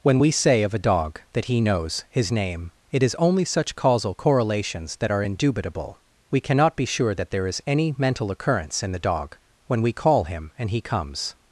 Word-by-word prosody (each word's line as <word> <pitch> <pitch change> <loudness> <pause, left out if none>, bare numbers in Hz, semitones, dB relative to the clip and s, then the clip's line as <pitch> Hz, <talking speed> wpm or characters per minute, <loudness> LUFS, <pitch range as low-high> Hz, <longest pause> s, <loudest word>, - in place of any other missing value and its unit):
When 135 -2 +5
we 145 +3 +6
say 130 -6 +5
of 105 - 0
a 115 - -1
dog 80 -4 0
that - - -1
he" 120 -2 0
knows" 90 -7 0
his 125 -2 0
name, 90 -6 -3 0.2
it 135 -2 0
is 130 - +4
only 180 +2 +3
such 160 -2 -1
causal 120 -8 +2
correlations 105 - 0
that 115 -3 -2
are 100 0 +1
indubitable: 100 +7 -3 0.3
we 135 - +3
cannot 150 +4 +3
be 135 - 0
sure 115 -3 0
that - - -6
there 95 -1 -2
is 90 - -3
any" 150 +1 +1
mental" 130 -6 0
occurrence 95 - -1
in 100 -2 -5
the 90 - -6
dog - - -3 0.3
when 120 -3 0
we 120 0 +2
call 140 - +3
him 80 -2 -10
and 115 -5 -5
he 115 +1 -2
comes. 70 -8 -4
115 Hz, 210 wpm, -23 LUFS, 95-135 Hz, 0.3 s, we